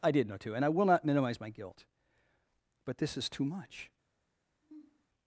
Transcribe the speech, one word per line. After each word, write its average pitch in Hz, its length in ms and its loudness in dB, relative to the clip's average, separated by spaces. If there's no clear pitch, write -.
I 165 80 4
did 139 160 4
'know, 101 100 -8
too, 107 180 -8
and 131 100 0
I 147 40 4
will 175 160 2
not 175 200 6
minimize 139 340 2
my 110 100 -10
guilt 104 360 -14
But 131 120 -6
this - 200 -4
is 127 120 -4
too - 160 -2
much. 165 460 -10